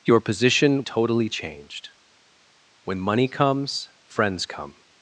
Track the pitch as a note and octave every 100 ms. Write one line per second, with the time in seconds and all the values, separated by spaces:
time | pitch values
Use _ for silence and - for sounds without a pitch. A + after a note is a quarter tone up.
0 | - A#2 A2+ G#2 B2 - D3 C#3 A#2+ A#2
1 | A#2 A#2 A2 - E2 D2 C#2+ - - _
2 | _ _ _ _ _ _ _ _ - F#2+
3 | G2 A2 B2+ - C#3 C#3 C#3 - - _
4 | _ - G#2 F#2 - - C#2+ C#2+ _ _